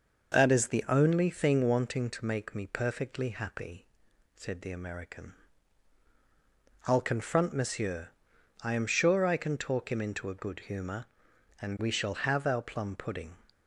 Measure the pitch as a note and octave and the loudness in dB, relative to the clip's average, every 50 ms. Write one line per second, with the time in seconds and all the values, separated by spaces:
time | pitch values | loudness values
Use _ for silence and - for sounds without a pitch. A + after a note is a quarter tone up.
0 | _ _ _ _ _ _ - C3+ C3+ C3 C3 A#2+ A2 - - A#2 - - C3 C#3 | _ _ _ _ _ _ 6 6 8 8 8 4 4 2 0 -2 2 4 4 6
1 | D3 D#3+ E3+ E3+ F3+ F3 - - - D3 C#3 C3+ B2+ A#2+ A#2+ B2 B2 A#2 - C3 | 6 6 6 4 2 0 0 2 2 4 4 6 6 4 4 4 2 0 -2 -2
2 | B2 A2+ - - - A2 A2 G#2+ G2+ - - A2 G2 - - - B2 B2 - - | -2 -2 -4 -4 -4 -2 -2 -2 -6 -6 -8 -8 -8 -6 -6 -2 -2 -2 -2 -4
3 | C3+ A#2+ - - C3 B2+ G#2 - A#2 F#2+ _ - G2 E2+ E2+ F2+ _ _ _ _ | -8 -6 -4 -6 -6 -6 -4 -6 -8 -8 _ -10 -12 -12 -12 -16 _ _ _ _
4 | _ _ _ _ _ _ _ - - - F#2+ F2 - F#2 F2+ F2 F2+ F2+ F2 F2 | _ _ _ _ _ _ _ -12 -8 -8 -8 -8 -8 -10 -8 -8 -8 -10 -10 -10
5 | E2+ _ - - F2 F2 - - - _ _ _ _ _ _ _ _ _ _ _ | -12 _ -16 -16 -16 -18 -20 -20 -20 _ _ _ _ _ _ _ _ _ _ _
6 | _ _ _ _ _ _ _ _ _ _ _ _ _ _ _ _ - - B2+ B2+ | _ _ _ _ _ _ _ _ _ _ _ _ _ _ _ _ 0 2 2 2
7 | - - B2+ A2+ - - - E3 F3 E3+ - C#3 B2 - - - A2 F#2+ F2 E2 | 2 0 -2 -2 -2 2 2 2 2 2 0 -2 -2 -2 -2 -2 -2 -2 -2 -6
8 | E2 - _ _ _ _ _ _ _ _ _ - - A#2 A#2 A#2 A2+ G#2+ - - | -8 -14 _ _ _ _ _ _ _ _ _ -8 -4 -2 0 0 0 0 2 4
9 | - E3+ F#3 G3 F#3 F3+ F3 D#3+ - D#3 D3+ C#3 - - C3 B2 - - B2+ A2+ | 4 4 4 4 2 2 0 0 0 -2 -4 -4 -2 -2 -2 -2 -2 -2 -2 -2
10 | G#2+ G#2 G2+ - - G2 F#2+ - - G2+ F2+ - - - G2+ G2 F#2 F#2 F#2+ A2 | -2 -4 -4 -4 -6 -6 -6 -4 -6 -8 -8 -8 -8 -6 -6 -4 -4 -4 -4 -6
11 | B2+ _ _ _ _ _ _ _ _ _ _ - - G2+ G2+ G2+ A2 A2+ A2 - | -8 _ _ _ _ _ _ _ _ _ _ -8 -6 -6 -4 -2 -2 0 0 0
12 | - G#2 G2 - - B2 C#3 C#3+ C#3+ C#3+ B2+ A#2+ - - - A#2+ G#2+ G2+ F#2+ - | -2 -2 -2 -2 0 0 0 2 2 2 0 0 -2 -4 -6 -4 -4 -4 -6 -6
13 | - - G2+ F2+ E2 D#2+ E2+ - - _ _ _ _ | -6 -6 -6 -6 -8 -10 -16 -20 -20 _ _ _ _